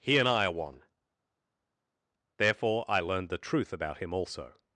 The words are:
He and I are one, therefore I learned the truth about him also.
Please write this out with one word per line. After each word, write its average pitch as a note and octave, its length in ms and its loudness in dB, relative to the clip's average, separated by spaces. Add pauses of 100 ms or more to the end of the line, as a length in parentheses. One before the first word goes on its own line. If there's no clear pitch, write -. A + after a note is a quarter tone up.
He C#3 140 4
and B2+ 100 4
I A2 200 4
are F2+ 40 2
one, D#2 300 -8 (1600)
therefore A2 520 2
I G2+ 100 2
learned F#2 300 -2
the F2 80 -4
truth - 360 -2
about D#2 260 -6
him F2 140 -6
also. E2 440 -6 (200)